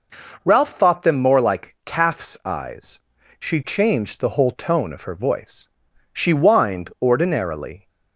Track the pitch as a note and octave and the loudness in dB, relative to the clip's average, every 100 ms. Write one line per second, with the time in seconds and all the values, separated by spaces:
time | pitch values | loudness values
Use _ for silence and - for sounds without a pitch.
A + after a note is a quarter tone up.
0 | _ - - - F3+ A3+ D4 - F3+ F3 | _ -20 -20 -6 2 4 2 2 2 4
1 | F3 C#3+ C3 C3+ A2+ F#2+ - _ - - | 0 2 4 4 2 -2 -8 _ -10 -2
2 | E3 D#3+ - - F#2+ D#2+ C2 - - - | -2 -2 -14 -10 -8 -8 -8 -14 -18 -20
3 | _ _ _ _ - D#3+ - - A3 C#3+ | _ _ _ _ -4 -4 -4 -2 0 0
4 | G2+ - A#2+ - B2+ - - E3+ F#2+ C#2+ | -4 -4 -4 0 -2 -2 -2 -2 -2 -10
5 | - F2+ B2+ - - - - _ _ _ | -12 -6 -4 -4 -8 -20 -20 _ _ _
6 | _ - F3 D3+ F3 A3 A2 F#2 F2+ - | _ -4 0 4 4 4 2 -4 -10 -4
7 | B2+ B2 F3+ C#3 F#2 D#2 C#2 E2+ _ _ | 0 2 0 -2 -4 -6 -10 -14 _ _
8 | _ | _